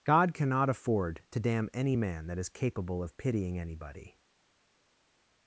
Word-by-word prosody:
God 165 Hz, +4 st, +7 dB
cannot 135 Hz, -3 st, +3 dB
afford 105 Hz, -, 0 dB
to 125 Hz, -, -1 dB
damn 115 Hz, -2 st, +1 dB
any 130 Hz, +1 st, +1 dB
man 85 Hz, -8 st, -2 dB
that 90 Hz, +1 st, -6 dB
is 90 Hz, 0 st, -3 dB
capable 95 Hz, -8 st, -3 dB
of 85 Hz, -1 st, -8 dB
pitying 100 Hz, -8 st, -1 dB
anybody. 80 Hz, -3 st, -11 dB
105 Hz, 145 wpm, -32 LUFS, 90-130 Hz, -, God